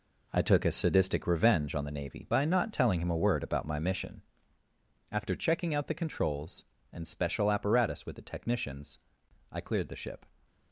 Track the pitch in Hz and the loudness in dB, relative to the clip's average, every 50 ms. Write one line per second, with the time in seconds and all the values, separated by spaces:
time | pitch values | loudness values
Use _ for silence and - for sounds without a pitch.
0 | _ _ _ _ _ _ - 90 85 - 101 85 - 85 - - - 90 80 92 | _ _ _ _ _ _ 0 0 4 6 4 4 4 2 0 2 2 4 6 6
1 | 92 - - 82 - 87 87 80 98 117 107 80 73 73 - 76 71 73 73 73 | 4 4 0 -2 2 0 2 4 4 4 4 4 0 -2 -2 -2 -2 -2 -4 -4
2 | 71 69 - - - - 113 131 143 160 180 185 - 226 - - 131 113 92 85 | -6 -6 -10 -12 -4 -2 0 0 2 2 2 0 0 -2 0 2 2 4 4 2
3 | 82 87 85 82 87 101 85 73 - - 82 69 - 76 76 76 80 90 95 - | 2 0 2 2 4 4 2 2 0 0 -2 -2 0 -2 -2 0 0 0 -2 -2
4 | - - - - - _ _ _ _ _ _ _ _ _ _ _ _ _ _ _ | -6 -10 -10 -14 -18 _ _ _ _ _ _ _ _ _ _ _ _ _ _ _
5 | _ _ 101 - - - 92 - - - 165 - - 170 151 147 143 - 165 - | _ _ -6 -6 -2 -2 -4 -2 0 0 0 0 -2 -2 -2 -4 -2 -4 -4 -4
6 | - 156 - - 90 78 73 71 78 82 - - - _ _ _ _ _ - 82 | -4 -6 -2 0 0 0 0 -2 -6 -8 -10 -12 -14 _ _ _ _ _ -8 -6
7 | 82 - - _ 87 82 - - 104 104 104 104 - 104 110 123 117 82 73 - | -6 -6 -2 _ -2 -2 0 0 2 2 2 2 2 2 2 2 2 0 -2 -6
8 | - - - - - - - - - - 120 - - 71 67 69 73 - - _ | -8 -10 -10 -10 -10 -10 -10 -6 -2 -2 -2 -2 -4 -6 -8 -8 -10 -10 -12 _
9 | _ _ _ _ _ _ - _ _ _ - 85 - - 113 101 85 69 69 - | _ _ _ _ _ _ -20 _ _ _ -8 -8 -4 -2 -2 -2 -2 -2 -6 -8
10 | - - - - - - _ _ _ _ _ _ _ _ | -8 -8 -10 -10 -16 -20 _ _ _ _ _ _ _ _